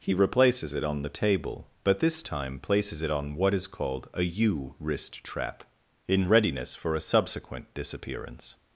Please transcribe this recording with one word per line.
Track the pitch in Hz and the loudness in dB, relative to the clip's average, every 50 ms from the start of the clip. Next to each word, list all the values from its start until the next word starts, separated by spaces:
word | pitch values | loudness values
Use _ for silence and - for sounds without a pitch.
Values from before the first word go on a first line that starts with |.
| - | 0
He | 98 95 | 0 4
replaces | 90 98 95 - 123 131 127 123 - - 73 71 | 4 4 4 6 6 6 6 4 2 -2 -2 -2
it | 71 71 | -2 0
on | 76 73 73 69 | 0 -2 -2 -4
the | 71 | -6
table, | - - 107 107 98 90 76 64 58 - - - _ _ _ | -4 0 2 2 2 2 0 -6 -8 -8 -12 -18 _ _ _
but | 98 98 - | 2 2 4
this | 160 165 160 - - | 2 0 0 -2 -6
time | - - 71 69 67 67 69 | -4 -4 -4 -4 -4 -6 -10
places | - - 101 104 101 - - 73 80 | 0 2 2 2 2 0 -2 -2 -2
it | 73 | 0
on | 76 73 71 73 73 | 0 0 -2 -4 -2
what | 78 92 98 98 | 2 2 2 2
is | 92 85 | 0 -2
called | - - - 78 67 65 65 - - - | -6 -6 -4 -2 -2 -2 -4 -8 -6 -2
a | 90 90 | 0 0
u | 87 82 101 113 110 90 73 67 65 - _ | 0 2 2 2 2 2 0 -4 -8 -10 _
wrist | 76 78 76 65 - - - - - | -4 -2 -2 -2 -2 -6 -6 -12 -12
trap," | - - 71 62 58 - - - _ _ _ _ _ _ _ _ | -8 -6 -4 -4 -6 -6 -12 -20 _ _ _ _ _ _ _ _
in | - 95 95 92 90 | 2 2 2 4 6
readiness | 107 113 107 87 69 65 65 - - | 6 6 4 2 -2 -2 -6 -8 -8
for | - - 82 80 | -6 -4 -2 -2
a | 80 | 0
subsequent | - - - 110 95 - - - - - - 64 - _ _ | 0 2 2 2 2 2 -4 -6 -6 -8 -12 -12 -12 _ _
disappearance. | 73 71 - - 69 - - 64 57 - - 60 65 - - - _ _ _ _ | -6 -6 -4 -6 -6 -8 -8 -8 -8 -8 -10 -12 -12 -14 -16 -16 _ _ _ _